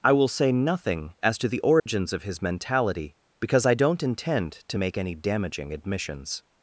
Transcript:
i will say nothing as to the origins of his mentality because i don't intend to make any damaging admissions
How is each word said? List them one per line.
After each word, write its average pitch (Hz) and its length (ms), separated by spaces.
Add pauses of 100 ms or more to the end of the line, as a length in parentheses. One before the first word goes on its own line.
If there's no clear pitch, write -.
i 131 100
will 139 140
say 135 240
nothing 123 680
as 113 160
to 127 100
the 110 120
origins 117 520
of 92 120
his 95 180
mentality 90 720 (240)
because 123 280
i 123 80
don't 143 260
intend 123 680
to - 120
make 92 200
any 92 180
damaging 82 580
admissions 76 720 (200)